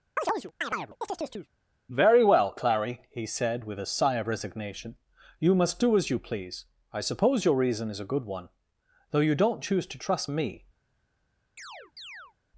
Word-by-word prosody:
"Very 225 - +7
well, 150 - +6
Clary," 115 +3 -1
he 115 -2 -7
said 120 0 -2
with 105 -2 -9
a 100 - -6
sigh 130 +6 +1
of 115 -1 -4
resignation; 110 0 -7 0.4
"you 175 +4 +5
must 175 -1 +2
do 240 -3 +5
as 185 - +2
you 125 - +1
please. 90 -5 -8 0.3
I - - -5
suppose 235 +1 +1
your - - +5
reason 120 -4 0
is 100 - -8
a 105 +3 -10
good 140 -3 -1
one, 95 -3 -9 0.6
though 150 0 +3
you 155 -1 +3
don't 210 +8 +1
choose 190 -4 0
to 135 - -11
trust 180 0 -2
me." 150 +2 -4
125 Hz, 150 wpm, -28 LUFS, 110-175 Hz, 0.6 s, Very